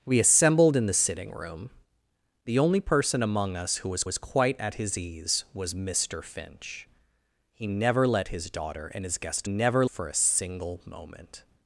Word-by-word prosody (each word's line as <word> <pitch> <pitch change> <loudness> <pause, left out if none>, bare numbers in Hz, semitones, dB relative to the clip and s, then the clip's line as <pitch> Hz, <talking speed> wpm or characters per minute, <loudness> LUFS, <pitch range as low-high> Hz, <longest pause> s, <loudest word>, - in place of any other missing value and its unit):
We 130 -2 +1
assembled 160 +5 +7
in 120 -5 +1
the 95 - -3
sitting - - +1
room. - - -13 0.8
The 115 - -3
only 165 +8 +3
person 140 -7 0
among 105 -4 -2
us 90 -1 -2
who - - -8
was 90 0 -2
was 95 +1 -4
quite 130 +5 0
at 105 -1 -6
his 105 -4 -4
ease 85 -3 -3
was 90 -2 -7
Mister 95 -1 -3
Finch. - - -14 0.7
He 110 - -10
never 120 +6 +1
let 110 -6 -1
his 85 -1 -9
daughter 75 -2 -10
and 100 - -9
his 90 -2 -3
guest - - -5
never 120 +6 +1
for - - -7
a - - -14
single 90 -2 +1
moment. - - -18
100 Hz, 175 wpm, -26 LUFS, 90-125 Hz, 0.8 s, assembled